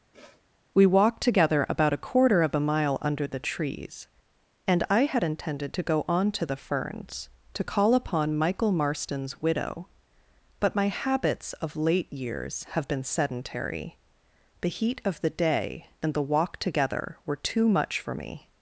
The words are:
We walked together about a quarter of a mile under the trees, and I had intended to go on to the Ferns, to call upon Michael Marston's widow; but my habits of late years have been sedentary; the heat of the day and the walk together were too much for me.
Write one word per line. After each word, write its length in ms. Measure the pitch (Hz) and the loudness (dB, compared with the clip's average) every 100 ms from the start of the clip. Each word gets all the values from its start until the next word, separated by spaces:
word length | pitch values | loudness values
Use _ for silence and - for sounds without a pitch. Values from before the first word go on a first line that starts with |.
| _ - - _ _ _ _ | _ -20 -20 _ _ _ _
We 140 | 190 196 | 6 6
walked 340 | 190 214 - | 6 4 2
together 440 | - 196 156 151 - | 2 4 4 2 0
about 240 | 147 151 | 2 2
a 40 | 147 | 0
quarter 440 | - 254 262 190 | 0 2 4 4
of 140 | 156 147 | 4 2
a 40 | |
mile 380 | 147 151 147 139 | 2 2 2 0
under 280 | 151 147 143 | -2 -2 -4
the 120 | 131 | -4
trees, 680 | - - 147 - - - - _ _ _ _ _ - | -6 -4 -4 -4 -10 -14 -20 _ _ _ _ _ 2
and 160 | 175 - | 2 4
I 160 | 202 277 | 2 2
had 160 | 254 | 2
intended 540 | 160 156 - 143 143 | 0 -2 -4 -4 -4
to 80 | - | -4
go 220 | 165 156 - | 0 0 2
on 240 | 175 208 | 2 2
to 140 | - 151 | 0 -4
the 100 | 135 | -4
Ferns, 720 | - 139 - - - - - - - | -2 -4 -2 -8 -12 -12 -14 -20 -16
to 120 | - | -8
call 300 | - - 208 | -2 2 4
upon 440 | 247 - 160 151 151 | 4 2 0 2 2
Michael 340 | 160 185 214 | 0 0 0
Marston's 680 | 175 143 147 - 139 135 - | 2 0 -2 -4 -6 -6 -2
widow; 460 | 165 160 - - 180 _ _ _ _ _ _ _ | -2 0 -4 -8 -12 _ _ _ _ _ _ _
but 140 | 196 | 0
my 140 | 202 202 | 2 0
habits 640 | - 269 262 160 - - | -2 -2 0 0 -2 -6
of 220 | - 160 156 | -8 -6 -2
late 340 | 160 180 - | 0 0 -2
years 540 | 139 120 76 62 - - | -8 -6 -6 -6 -10 -4
have 180 | - 143 | -4 -2
been 160 | 139 | -4
sedentary; 960 | 135 - 143 123 - 123 - 80 165 - _ _ _ _ _ _ | -2 -2 -2 -2 -8 -6 -6 -6 -10 -14 _ _ _ _ _ _
the 80 | 180 | -6
heat 320 | - 220 254 | -2 -4 -2
of 160 | 202 170 | -4 -2
the 80 | 156 | -4
day 600 | - 165 131 95 - - _ | 0 0 0 -2 -10 -16 _
and 120 | 156 | -2
the 80 | 147 | -2
walk 340 | 143 147 170 - | 0 0 0 -2
together 640 | 180 151 135 - - - - | -2 0 0 -2 -6 -10 -6
were 100 | 143 | -6
too 320 | - 226 226 | -2 2 4
much 320 | 180 - - | 2 0 -4
for 140 | - | -6
me. 340 | 127 - - _ _ | -8 -8 -14 _ _